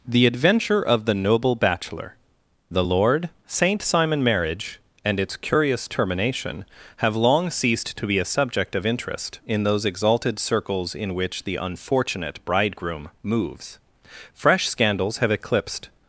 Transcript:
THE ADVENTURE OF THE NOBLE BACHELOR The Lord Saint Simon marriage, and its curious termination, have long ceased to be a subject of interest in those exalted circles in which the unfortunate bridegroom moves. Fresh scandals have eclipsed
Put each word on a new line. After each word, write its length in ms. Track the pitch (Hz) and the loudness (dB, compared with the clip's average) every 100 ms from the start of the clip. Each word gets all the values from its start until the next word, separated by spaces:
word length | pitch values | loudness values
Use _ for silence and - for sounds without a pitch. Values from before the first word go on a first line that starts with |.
| - | 2
THE 180 | 120 | 4
ADVENTURE 560 | 123 123 156 226 - 208 | 4 4 2 2 2 0
OF 240 | - 117 | 2 2
THE 80 | 110 | 2
NOBLE 400 | 110 196 113 127 117 | 2 2 2 2 2
BACHELOR 580 | 101 85 - 85 - - _ _ _ _ _ | 2 0 -6 -10 -12 -16 _ _ _ _ _
The 120 | 87 | 0
Lord 480 | 90 90 107 151 175 _ - | 2 4 4 2 -2 _ -12
Saint 340 | - 175 208 | 0 0 0
Simon 420 | - 170 160 151 | 0 2 2 2
marriage, 560 | 123 101 80 87 - - _ _ | 2 2 0 -4 -8 -14 _ _
and 160 | 107 98 | -2 0
its 180 | 95 - | -2 -4
curious 520 | - 151 147 123 - | 0 2 2 -2 -4
termination, 800 | - 101 90 117 131 - - 101 - - - | -2 0 0 -2 -2 -8 -10 -12 -18 -20 -2
have 200 | 113 107 | 0 4
long 320 | 120 147 180 | 4 4 0
ceased 480 | - 123 110 - - | -2 0 0 -4 -6
to 100 | 104 | 0
be 120 | 95 | 0
a 60 | |
subject 500 | 87 - 135 104 90 | 0 0 0 -2 -2
of 100 | 98 | -2
interest 540 | 98 120 - - - - - | -2 -2 -4 -8 -10 -12 -4
in 160 | 107 | 0
those 240 | 104 104 107 | 2 0 -2
exalted 520 | 92 107 117 127 107 | 0 2 2 0 -4
circles 560 | - 110 - 95 87 | -2 -2 -2 -4 -4
in 200 | - 101 | -6 -4
which 300 | 90 92 - | -2 -4 -4
the 120 | - 90 | -6 -4
unfortunate 880 | 90 90 - 131 127 95 78 - | -6 -8 -2 0 0 -4 -8 -8
bridegroom 640 | - 92 104 - 87 80 73 _ | -2 0 0 -2 -8 -8 -12 _
moves. 560 | 101 117 82 62 - - _ _ - - - | -2 -2 -2 -6 -18 -20 _ _ -20 -20 -20
Fresh 340 | - 143 185 - | 2 4 4 0
scandals 520 | - 110 98 95 - | 2 2 2 -2 0
have 120 | 110 | 0
eclipsed 580 | 104 - 110 - - - _ | 0 0 0 0 -12 -12 _